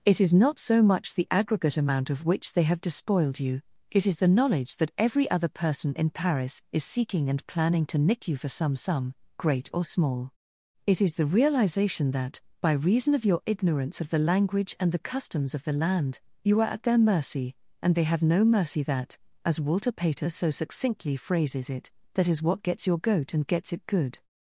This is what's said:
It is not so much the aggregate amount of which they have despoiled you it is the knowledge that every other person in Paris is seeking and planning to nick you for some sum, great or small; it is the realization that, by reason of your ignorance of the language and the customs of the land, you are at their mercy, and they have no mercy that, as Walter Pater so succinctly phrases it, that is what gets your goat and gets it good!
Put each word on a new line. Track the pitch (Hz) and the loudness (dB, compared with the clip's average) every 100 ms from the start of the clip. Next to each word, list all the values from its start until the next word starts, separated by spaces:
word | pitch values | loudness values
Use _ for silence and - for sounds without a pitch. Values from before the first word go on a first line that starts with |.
It | - 190 | 4 4
is | 180 | 6
not | 180 262 311 | 6 4 0
so | - 226 | 2 4
much | 214 190 - | 6 4 -2
the | - 175 | -4 0
aggregate | 180 214 214 151 151 | -2 0 -2 0 0
amount | 143 135 131 | 0 -2 -2
of | 139 | -4
which | 160 196 - | -2 -2 0
they | - | 0
have | 156 170 | 2 0
despoiled | 175 - - 196 147 131 | -2 -4 0 0 0 -2
you | 131 131 - - _ | -4 -4 -8 -20 _
it | 196 202 | 0 0
is | 170 | 2
the | 180 | 4
knowledge | 190 269 156 123 - | 4 2 0 -2 -4
that | 156 - | -4 0
every | 233 285 277 | 0 0 0
other | 180 160 | 0 -2
person | - 165 147 143 | -2 -2 -2 -2
in | 151 160 | -2 -2
Paris | - 180 143 127 - _ | -2 -2 0 -2 -6 _
is | 160 | 0
seeking | - 240 233 175 139 | 2 0 0 -2 0
and | 139 | -2
planning | - 170 165 170 151 | -4 -2 0 0 0
to | 147 | 2
nick | 151 240 | 2 0
you | - 139 | -4 -4
for | 139 | -4
some | - 151 | -2 -2
sum, | 135 - 151 127 - - | -2 -2 -2 -4 -10 -20
great | - 160 131 - | -4 -2 -2 -4
or | - | -4
small; | 175 - 147 127 131 _ _ _ _ _ - | -2 0 0 -2 -8 _ _ _ _ _ -2
it | 185 | 0
is | 190 - | 0 0
the | 147 | 0
realization | 190 294 285 202 196 202 - 139 | 2 2 2 0 0 -2 0 0
that, | 131 127 - - _ | -2 -6 -8 -18 _
by | 165 | 0
reason | 147 160 233 285 | 2 2 2 2
of | 285 | 2
your | 220 175 | 2 0
ignorance | - 208 180 147 131 - | -2 -2 0 0 -2 -6
of | 151 | -2
the | 156 | 0
language | 156 190 196 196 196 - | 2 2 0 -2 -4 -2
and | 180 | -2
the | 156 | -2
customs | - 262 - 151 139 | -6 -6 -4 -4 -4
of | 143 | -4
the | - | -4
land, | 143 165 185 139 - - - | -2 0 0 -2 -6 -16 -4
you | 208 208 | 0 2
are | 220 | 0
at | 220 | -2
their | 240 233 | 0 4
mercy, | 220 180 - 139 127 - - _ | 4 2 0 -4 -6 -8 -20 _
and | 180 | 0
they | 170 | 2
have | 156 160 | 2 2
no | 160 170 | 2 4
mercy | 220 226 165 151 | 4 2 0 -2
that, | 143 131 127 - - _ | -2 -2 -4 -14 -20 _
as | 170 160 | -4 -2
Walter | 147 180 247 | 0 0 -2
Pater | - 175 143 180 | -2 -2 -2 -2
so | - 165 | -2 -2
succinctly | - 160 - 254 220 147 | -2 -4 -2 -2 -2 -4
phrases | 139 - 175 147 135 127 | -6 -2 0 0 -2 -6
it, | 131 - - - | -8 -10 -20 -6
that | - 175 | 0 2
is | 156 | 2
what | 160 202 | 0 0
gets | - - - | -4 -2 0
your | 170 | 0
goat | 226 196 135 | 0 0 0
and | 151 147 | -4 -2
gets | 170 - | -2 -2
it | - - | -8 -2
good! | 190 131 - _ _ | -2 -2 -6 _ _